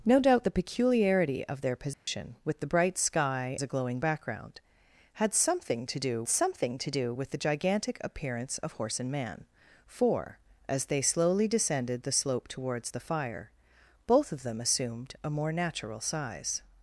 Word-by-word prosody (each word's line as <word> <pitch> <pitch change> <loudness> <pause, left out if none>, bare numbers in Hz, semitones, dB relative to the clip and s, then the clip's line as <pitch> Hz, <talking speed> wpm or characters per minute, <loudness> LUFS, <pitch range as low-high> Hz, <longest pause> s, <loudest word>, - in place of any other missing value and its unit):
No 250 +4 +8
doubt 260 -3 +6
the 195 - +1
peculiarity 190 - +3
of 140 -1 -7
their 130 -2 0
position, 135 -2 -7
with 155 -1 -3
the 150 - -5
bright 175 +4 +3
sky 135 -4 +1
a 140 - -3
glowing 125 -1 -3
background, 155 0 -3 0.5
had 220 -1 +1
something 320 - +3
to 145 - -3
do 120 -4 -2
something 335 - +2
to 150 - -4
do 130 -4 -1
with 135 +2 -7
the 155 - -4
gigantic 185 - 0
appearance 130 -3 -5
of 155 - -7
horse 110 +2 -3
and 125 +1 -4
man, 135 -6 -6 0.4
for, - - 0 0.3
as 135 -1 0
they 140 0 0
slowly 175 - +4
descended 135 - +1
the 140 - -4
slope 130 -2 +2
towards 125 -3 -5
the 125 - -8
fire, 145 -4 -5 0.6
both 265 +2 +5
of 150 -5 -7
them 115 -2 -6
assumed 120 +1 0
a 155 - -5
more 150 +1 -2
natural 160 -11 -3
size. 140 -1 -3
140 Hz, 170 wpm, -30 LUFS, 125-175 Hz, 0.6 s, No